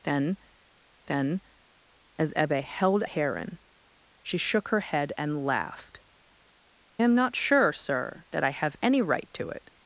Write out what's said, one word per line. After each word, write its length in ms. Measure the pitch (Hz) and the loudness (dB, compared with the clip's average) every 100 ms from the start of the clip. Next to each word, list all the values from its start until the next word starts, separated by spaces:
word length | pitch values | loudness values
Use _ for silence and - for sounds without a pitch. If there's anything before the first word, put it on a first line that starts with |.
Then 340 | 147 143 147 196 - _ _ _ _ _ - | 0 0 0 -4 -8 _ _ _ _ _ -4
then, 340 | 143 139 180 - _ _ _ _ _ _ - | -2 0 -2 -6 _ _ _ _ _ _ -4
as 160 | 156 - | -2 0
Ebbe 260 | 151 139 | 0 0
held 420 | 139 - 190 202 - | -2 0 2 2 0
heron, 500 | 156 143 87 - 175 _ _ _ _ _ _ | -2 -2 -2 -8 -12 _ _ _ _ _ _
she 160 | - 175 | -8 -4
shook 300 | - 214 - | 0 -2 0
her 120 | 214 | -2
head 320 | - 151 143 - | 0 -2 -2 -4
and 280 | 151 151 | -4 -2
laughed. 560 | 139 123 - - - - _ _ _ _ _ _ _ _ _ - | 0 0 -2 -10 -18 -20 _ _ _ _ _ _ _ _ _ 0
"am 160 | 240 | 4
not 220 | 240 247 - | 4 2 0
sure, 360 | - 285 185 | 4 6 4
sir, 520 | - - 131 - - - | 2 -2 -2 -4 -10 -6
that 140 | 156 | -2
I 60 | 139 | -2
have 260 | 143 151 - | 0 -4 0
any 220 | 240 269 | 2 2
right 260 | 180 131 - | 2 0 -2
to 160 | - 80 | -8 -8
it. 220 | 80 - _ | -8 -14 _